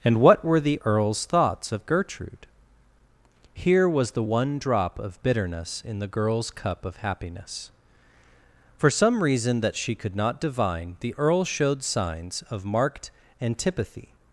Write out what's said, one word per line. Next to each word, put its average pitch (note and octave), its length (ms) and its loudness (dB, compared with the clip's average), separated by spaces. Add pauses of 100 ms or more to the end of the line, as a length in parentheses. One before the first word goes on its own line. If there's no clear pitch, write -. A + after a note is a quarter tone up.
And A#2 160 4
what D3+ 240 8
were D#3+ 160 4
the D3 240 0
Earl's G#2+ 420 2
thoughts D3 460 0
of G#2+ 140 -6
Gertrude? - 640 -4 (1040)
Here F#3 340 4
was C#3+ 240 2
the A#2 120 -2
one A#2+ 360 0
drop A2 400 0
of G#2 260 -10
bitterness F2+ 640 -2
in A2 140 -8
the G2+ 80 -4
girl's A2 440 -2
cup - 340 -6
of F#2 120 -8
happiness. - 720 -10 (1040)
For D3+ 120 4
some A3 320 2
reason B2 380 2
that G#2+ 160 -2
she - 200 -4
could F#2+ 200 -8
not G#2+ 240 -2
divine F#2 640 -2
the A#2 160 -4
Earl E3 260 2
showed C#3+ 400 -2
signs F2 680 -4
of G2 160 -8
marked A#2 460 -2 (300)
antipathy. A#2 680 -4 (240)